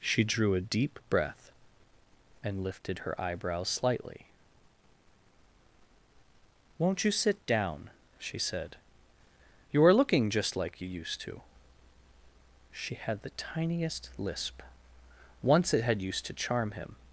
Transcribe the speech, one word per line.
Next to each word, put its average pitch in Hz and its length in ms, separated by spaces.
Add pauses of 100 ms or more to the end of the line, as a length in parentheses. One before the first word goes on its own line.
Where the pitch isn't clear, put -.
She - 220
drew 107 320
a 92 60
deep 110 380 (100)
breath, - 440 (880)
and 98 200
lifted 95 360
her - 220
eyebrows 87 480
slightly. - 580 (2500)
"Won't 185 240
you 214 80
sit - 340
down?" 98 440 (280)
she - 220
said; - 380 (960)
"you 151 140
are 180 80
looking 165 380
just 107 240
like 87 260
you 92 60
used 87 340
to." - 200 (1300)
She - 240
had 107 260
the - 100
tiniest 165 840
lisp; - 440 (840)
once 156 300
it 117 100
had 117 180
used 95 260
to - 60
charm 117 380
him. 95 240 (180)